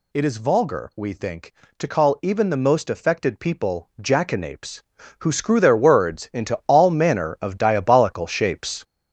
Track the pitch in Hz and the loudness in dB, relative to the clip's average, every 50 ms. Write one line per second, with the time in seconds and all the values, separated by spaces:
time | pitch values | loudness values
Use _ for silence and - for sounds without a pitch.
0 | _ _ _ 143 143 151 117 110 110 135 175 226 226 156 92 71 58 - _ - | _ _ _ -2 -2 -2 -4 -4 -4 -2 0 0 -2 -2 -6 -8 -10 -12 _ -8
1 | 104 104 92 _ - 95 85 85 - - _ _ _ _ _ _ - 139 - 160 | -8 -8 -6 _ -8 -8 -8 -10 -14 -20 _ _ _ _ _ _ -8 -4 0 2
2 | 151 143 135 - - 185 202 208 214 190 156 135 131 135 151 160 - - 117 - | 2 2 2 0 -2 -4 -2 0 0 0 0 0 2 2 2 2 0 -6 -8 -2
3 | - 160 170 - - 139 104 _ - 170 165 - 113 95 90 85 - _ _ - | -2 -2 -2 0 -2 -4 -4 _ -6 -6 -4 -2 -4 -4 -4 -6 -10 _ _ -10
4 | 101 - 131 147 175 - 131 101 85 73 67 - - - - - _ _ _ _ | -2 0 0 0 0 -2 -6 -6 -6 -8 -12 -14 -16 -18 -18 -18 _ _ _ _
5 | - - _ _ - 160 143 - - - 226 233 185 143 120 107 123 160 147 110 | -20 -20 _ _ -4 -2 -2 -2 -2 0 2 4 6 4 4 6 6 6 6 6
6 | 92 85 82 - - _ - 123 110 - 117 - _ - 139 151 175 185 170 151 | 2 -2 -6 -10 -16 _ -10 -10 -6 -6 -6 -6 _ 4 4 6 6 4 2 0
7 | 160 175 131 95 80 78 - _ - 98 95 98 110 110 110 104 95 - 123 127 | 0 0 0 0 -4 -6 -8 _ -8 -8 -4 -2 0 0 0 0 2 4 6 6
8 | 117 95 _ - 85 - - - 113 95 78 - - - - - - _ _ _ | 4 2 _ -6 -8 -8 -4 -2 -2 -2 -2 -4 -10 -12 -12 -12 -16 _ _ _
9 | _ _ | _ _